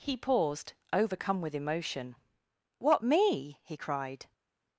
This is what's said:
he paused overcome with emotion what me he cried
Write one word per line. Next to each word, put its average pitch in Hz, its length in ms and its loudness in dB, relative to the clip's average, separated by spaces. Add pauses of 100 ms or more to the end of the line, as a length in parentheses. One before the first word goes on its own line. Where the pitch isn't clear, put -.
he 262 140 -4
paused 180 560 0 (180)
overcome 190 500 0
with 156 120 -4
emotion 147 600 -4 (640)
what 285 240 4
me 240 580 2
he 156 160 -10
cried 139 520 -6 (500)